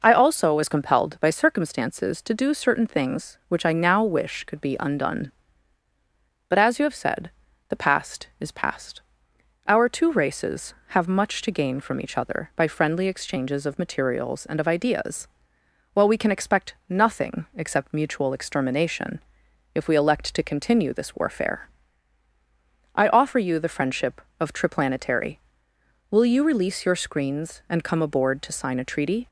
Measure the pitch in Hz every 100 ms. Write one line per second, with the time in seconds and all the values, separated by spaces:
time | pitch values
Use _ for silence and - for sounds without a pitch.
0 | 220 226 277 - 170 151 151 151 - 127
1 | 147 - 156 - 311 - 160 - 117 -
2 | 95 170 - 220 269 294 - - 226 -
3 | 131 143 - - _ 175 170 165 175 196
4 | 220 156 - - - 151 143 131 143 143
5 | - - 131 _ _ _ _ _ _ _
6 | _ _ _ _ _ 190 220 247 294 -
7 | - - 165 _ _ _ _ - - 143
8 | - - - _ - - - - - -
9 | _ _ _ _ _ _ - 214 240 -
10 | 330 254 143 - - 73 - - _ 190
11 | 175 190 208 - - 175 139 131 - 135
12 | - - - - 160 - 160 - 156 165
13 | 190 185 - 139 131 143 143 139 175 -
14 | 131 120 123 135 - 156 160 170 247 208
15 | - - - _ _ _ _ _ _ -
16 | 208 220 214 196 - 196 - - _ 185
17 | 220 - - - 160 - 160 - - 151
18 | 151 - 135 135 - 147 131 139 165 -
19 | - 156 _ _ _ _ _ 160 - 151
20 | 147 147 - - - 147 - 233 147 -
21 | - - - - - - - _ _ _
22 | _ _ _ _ _ _ _ _ _ -
23 | 208 233 269 - 185 160 165 - 131 -
24 | 127 - _ _ 156 - 170 - 139 131
25 | - 123 - - _ _ _ _ _ _
26 | _ 208 240 247 302 247 185 - 185 180
27 | - 151 139 143 160 - _ 170 - 165
28 | 156 139 131 135 - - 135 127 127 -
29 | 147 214 247